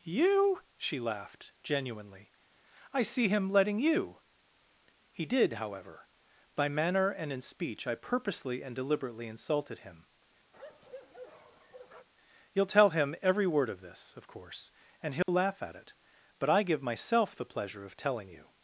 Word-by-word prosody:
"You!" 375 - +4 0.2
She 145 - -2
laughed, 110 -4 -6
genuinely. 105 -8 -5 0.6
"I 270 - +3
see 240 +1 +3
him 195 -1 +2
letting 200 +2 +4
you!" 325 +6 +1 0.9
"He - - -5
did, 245 - +3
however. 105 -4 -9 0.5
By 145 0 +2
manner 175 +6 +2
and 155 -7 -5
in 130 - -6
speech 115 - -6
I 120 - -1
purposely 200 - -3
and 130 - -9
deliberately 130 -3 -3
insulted 145 +7 -3
him. - - -19 2.5
You'll 195 0 +4
tell 205 0 +8
him 150 -2 +1
every 190 +1 +3
word 145 -8 +3
of 95 - -8
this, 90 -2 -9
of - - -18
course, - - -10 0.3
and 150 -4 -4
he'll 180 +1 +1
laugh 190 +2 +2
at - - -8
it, - - -18 0.5
but - - -1
I 200 +2 +7
give 160 -7 0
myself 195 - +1
the 125 - -6
pleasure 100 -4 -7
of 100 -1 -14
telling 120 -9 -3
you. 80 -3 -20
150 Hz, 150 wpm, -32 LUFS, -, 2.5 s, tell